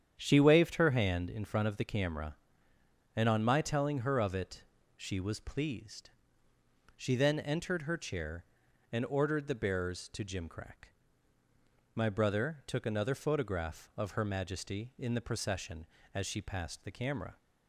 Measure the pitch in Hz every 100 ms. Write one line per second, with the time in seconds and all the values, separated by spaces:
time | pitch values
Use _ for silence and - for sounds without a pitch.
0 | _ - - 143 143 160 165 - 165 127
1 | 98 87 90 110 101 107 107 101 117 110
2 | 90 78 76 - _ _ _ _ _ _
3 | _ - 113 110 110 143 - 147 147 143
4 | 117 135 101 92 92 - - _ _ _
5 | - 98 95 110 - - 151 110 107 -
6 | - _ _ _ _ _ _ _ - -
7 | - 123 143 151 143 160 - 180 147 170
8 | - 90 78 85 - _ _ _ _ 117
9 | 127 139 147 151 143 120 104 92 90 90
10 | - - 104 95 80 - - - - _
11 | _ _ _ _ _ _ _ _ _ -
12 | 110 101 104 101 135 151 - 131 117 104
13 | 107 139 151 147 104 90 82 - - -
14 | 104 - 104 95 92 92 - 101 117 -
15 | 123 120 - 117 - 95 - 80 80 -
16 | - 98 98 107 - 95 82 - - -
17 | 127 135 87 - _ _